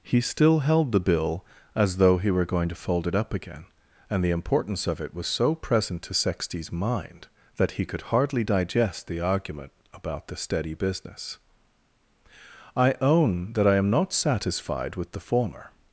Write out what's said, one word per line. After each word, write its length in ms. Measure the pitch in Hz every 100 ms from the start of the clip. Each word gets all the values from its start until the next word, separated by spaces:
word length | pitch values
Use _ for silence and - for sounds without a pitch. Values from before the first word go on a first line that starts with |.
He 180 | - 123
still 380 | - - 156 160
held 320 | 139 160 143
the 80 | 104
bill 460 | 92 82 80 85 - - _
as 220 | - 101 92
though 200 | 92 92
he 140 | 101
were 140 | 90
going 240 | 87 90 85
to 140 | 85
fold 240 | - 87 85
it 80 |
up 180 | 95 110
again, 320 | 98 - 80 85 _ _ _ _
and 140 | 98
the 80 | 90
importance 560 | 85 - 139 - 101 -
of 120 | 82
it 140 | 76
was 140 | 85 82
so 280 | - 127
present 460 | 160 - 117 - 85
to 100 | -
Sexty's 580 | - 95 85 - 87 80
mind 560 | 85 104 117 - 85 - _ _ -
that 140 | 92
he 140 | -
could 180 | 92 80
hardly 400 | - 120 139 127
digest 680 | 110 98 90 120 110 - -
the 140 | 85
argument 520 | 87 98 - 73 67 _ _
about 360 | - 82 73 -
the 80 | 87
steady 360 | - 87 80
business. 640 | 80 95 92 - - - - _ _ _ _ _ _ _ _ _ - - - - -
"I 180 | 131 -
own 520 | 131 170 143 87 92
that 140 | 113 101
I 80 |
am 160 | 98 98
not 220 | 120 185
satisfied 840 | - 156 117 92 - - 69 65
with 160 | 90 85
the 100 | -
former 500 | - 123 110 64 - _ _